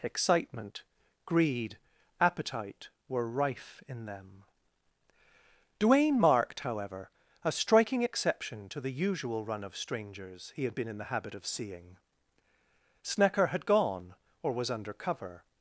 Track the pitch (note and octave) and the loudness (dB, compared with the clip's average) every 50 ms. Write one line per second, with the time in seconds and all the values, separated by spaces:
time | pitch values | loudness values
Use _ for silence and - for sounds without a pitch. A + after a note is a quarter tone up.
0 | - A#2+ _ - - - F3 E3+ - _ - A#2+ G#2+ G2+ _ - - _ _ _ | -6 -4 _ 0 4 4 4 4 4 _ -10 -10 -10 -10 _ -14 -18 _ _ _
1 | _ _ _ _ _ - E3 E3 E3 D3+ B2+ A#2+ A2+ G#2+ - - _ _ _ _ | _ _ _ _ _ 0 2 4 4 4 2 -2 -4 -6 -8 -14 _ _ _ _
2 | _ _ _ _ - - - - - - - A#2 G#2 G2 - _ - - _ _ | _ _ _ _ 2 2 2 0 -8 -6 -6 -6 -6 -8 -12 _ -20 -20 _ _
3 | _ _ C3 B2 A#2 A2+ A#2 C3+ C#3+ C#3+ B2 - - - - - - - C3 A#2 | _ _ -2 -2 -2 -2 0 0 -2 -2 -2 -6 -14 -20 -20 -20 -14 -12 -12 -10
4 | A2+ G#2 G2+ G2 F#2+ F#2+ G2 G2 G2 _ _ _ _ _ _ _ _ _ _ _ | -8 -10 -10 -10 -12 -18 -20 -20 -20 _ _ _ _ _ _ _ _ _ _ _
5 | _ _ _ _ _ _ _ _ _ _ _ _ _ _ _ _ G#3 A3 C4 C#4+ | _ _ _ _ _ _ _ _ _ _ _ _ _ _ _ _ 6 6 6 6
6 | D4+ D4+ C#4+ B3 F#3 D#3 C3 A#2+ - - - - - C3+ A2+ G#2 G2+ G2+ F#2+ F#2+ | 6 4 4 6 8 8 8 6 4 0 -6 -8 -4 -4 -4 -4 -4 -6 -8 -12
7 | F#2+ - _ _ _ _ _ _ - E3 D3 - - - A3 A3 A3+ - C4 B3 | -12 -14 _ _ _ _ _ _ -4 -2 -2 -2 2 6 6 6 6 4 0 -2
8 | A#3 - - - - F3 - _ - - - G#2+ G2+ G2 - D3 A#2+ C3+ B2+ C3 | -2 -2 -2 -2 -2 -2 -2 _ -8 -10 -10 -10 -12 -10 -10 -6 -6 -6 -4 -2
9 | F3 G3+ F#3+ D3+ - A#2+ A2+ A2+ G#2+ G#2+ A2 G#2 G2+ F#2+ - - - - C3+ A2+ | -2 -2 -2 -2 -4 -4 -4 -4 -2 -4 -4 -6 -6 -10 -8 -10 -6 -6 -6 -6
10 | G#2+ G2+ G2 G2+ F#2+ F#2 F#2 F2+ - - - - C3+ A#2+ - C3 A#2 A2+ G#2+ G#2 | -6 -10 -10 -12 -12 -12 -12 -14 -16 -14 -6 -4 -4 -2 -2 -4 -6 -4 -6 -8
11 | G2+ - C3 A2+ G2 G#2+ - G2+ - - - - A#2 G2+ F2+ F2 F2 F2+ F#2 F#2 | -6 -4 -4 -4 -4 -6 -12 -10 -10 -8 -8 -8 -8 -8 -10 -12 -14 -20 -20 _
12 | _ _ _ _ _ _ _ _ _ _ _ _ _ _ _ _ _ _ _ _ | _ _ _ _ _ _ _ _ _ _ _ _ _ _ _ _ _ _ _ _
13 | _ - - G#3+ G3+ F#3+ - G#3 F#3+ D3 - F3 - - G3+ G#3+ F3+ A2 F#2+ F2+ | _ -6 2 4 4 4 6 2 2 2 0 -4 2 4 4 4 4 2 -2 -6
14 | F2+ F2+ F#2 _ _ _ _ _ - D3+ A#2+ A#2+ A#2+ A2+ A#2+ A2 G2+ G#2+ G2+ _ | -10 -14 -20 _ _ _ _ _ -4 -2 -2 0 -2 -2 -4 -6 -6 -10 -10 _
15 | - F#3 D#3+ - G2+ F2+ F2 E2+ _ _ _ _ | -4 -4 -4 -4 -6 -12 -12 -16 _ _ _ _